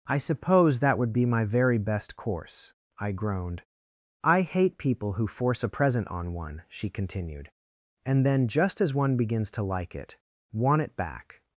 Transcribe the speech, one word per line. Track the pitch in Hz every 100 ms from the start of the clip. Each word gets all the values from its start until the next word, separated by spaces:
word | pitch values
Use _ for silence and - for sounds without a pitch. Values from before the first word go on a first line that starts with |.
| -
"I | 139
suppose | - 156 - 185 165 123
that | 139 104
would | 117
be | 117
my | 123 117
very | 107 120 127 117
best | 104 104 -
course," | - 120 85 - - - _ _ -
I | 104
groaned. | 95 107 95 90 87 _ _ _ _ _ _
"I | 147 180
hate | 175 185 185 -
people | 135 120 104
who | 95 107
force | - 123 123
a | 113
present | - 143 120 98
on | 87 87
one," | 85 78 78 -
she | - 104
continued, | - 95 98 85 71 69 _ _ _ _ _ 127
"and | 135 135
then, | 135 123
just | 143 190 -
as | 180
one | 135 139 127
begins | 113 113 104
to | -
like | 98 92 87
it, | 76 - - _ _ _
want | 107 127 151
it | 147 -
back." | 85 60 - - _